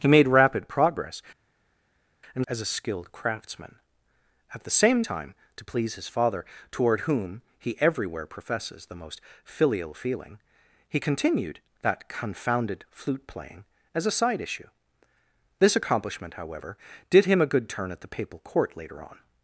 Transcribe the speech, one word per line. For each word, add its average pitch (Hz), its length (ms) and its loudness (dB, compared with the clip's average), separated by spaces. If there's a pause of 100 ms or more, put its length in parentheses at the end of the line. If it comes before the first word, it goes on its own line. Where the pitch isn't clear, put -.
He 139 60 2
made 147 200 8
rapid 131 400 6
progress, 139 540 0 (1160)
and 127 120 0
as 117 140 -6
a 104 100 -6
skilled 95 400 -6
craftsman. - 640 -6 (800)
At 117 100 -14
the - 60 -12
same 240 340 4
time, 82 320 -6 (240)
to - 80 -18
please 113 300 -4
his - 120 -12
father, 113 380 0 (260)
toward 117 300 2
whom 110 400 -4 (160)
he - 240 -6
everywhere 98 460 0
professes - 580 -8
the 90 100 -16
most 80 260 -14 (220)
filial 98 520 0
feeling, 107 420 -6 (500)
he - 120 -2
continued 147 600 0 (200)
"that - 280 -2
confounded 110 840 -4
flute - 340 -6
playing" 90 400 -14 (300)
as 165 100 -2
a 214 60 0
side 233 280 0
issue. - 300 -10 (920)
This 202 160 6
accomplishment, 101 600 -2
however, 80 420 -10 (320)
did 190 160 8
him 190 160 4
a 147 80 4
good 123 180 0
turn 92 240 -6
at 85 100 -12
the - 120 -16
Papal - 280 -8
court - 360 -2
later 76 240 -12
on. - 160 -16 (260)